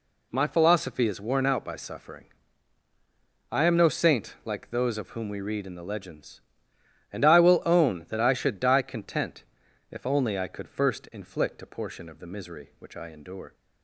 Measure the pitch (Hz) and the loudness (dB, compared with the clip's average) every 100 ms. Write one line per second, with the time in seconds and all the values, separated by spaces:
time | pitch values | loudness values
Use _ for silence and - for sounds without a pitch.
0 | _ _ _ 127 143 170 160 175 - - | _ _ _ -2 0 4 6 4 2 0
1 | 113 92 104 135 131 131 - 80 - 80 | 0 0 -2 0 2 0 -4 -12 -10 -12
2 | - 76 - _ _ _ _ _ _ _ | -12 -16 -18 _ _ _ _ _ _ _
3 | _ _ _ _ _ 120 170 170 170 - | _ _ _ _ _ 0 2 4 4 4
4 | 165 127 - - 113 107 - 120 123 107 | 2 2 -2 -12 -6 -6 -4 -2 0 -2
5 | 92 117 107 101 98 107 95 87 90 104 | -6 -6 -6 -4 -4 -4 -6 -10 -8 -8
6 | 92 76 - - _ _ _ _ _ _ | -8 -16 -18 -20 _ _ _ _ _ _
7 | _ 104 143 170 175 180 - 175 139 90 | _ 2 6 8 8 6 4 4 4 0
8 | 85 110 120 131 139 98 127 135 131 117 | -4 0 0 2 -2 0 2 2 0 -8
9 | - 156 110 - _ _ _ _ _ - | -6 -6 -6 -8 _ _ _ _ _ -8
10 | 131 143 123 95 92 - - - 139 - | -2 0 0 -2 -4 -8 -10 0 0 -2
11 | - 107 90 - 127 - - - 104 - | -12 -14 -10 -4 -4 -4 -14 -8 -8 -8
12 | 85 76 85 101 87 80 71 _ - - | -14 -12 -10 -10 -10 -12 -14 _ -14 -12
13 | 85 78 73 95 76 _ _ _ | -12 -12 -12 -12 -12 _ _ _